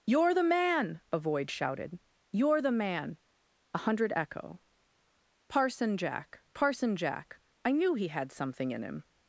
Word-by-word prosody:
"You're 315 +10 +6
the 365 0 +4
man!" 335 - +3
a 165 - +2
void 150 -3 -1
shouted. 135 +6 -4 0.3
"You're 295 +8 +4
the 275 -2 +2
man!" 185 -9 -2 0.6
a - - +1
hundred 220 0 +1
echo. 160 -2 -5 0.9
"Parson 255 -7 +2
Jack, 180 -2 -5
Parson 260 -7 +2
Jack! 170 -2 -4 0.3
I 245 - +3
knew 345 +5 +4
he 195 - -2
had 135 -4 -5
something 130 -1 -4
in 120 -2 -5
him." 75 -7 -9
220 Hz, 150 wpm, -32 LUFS, -, 0.9 s, You're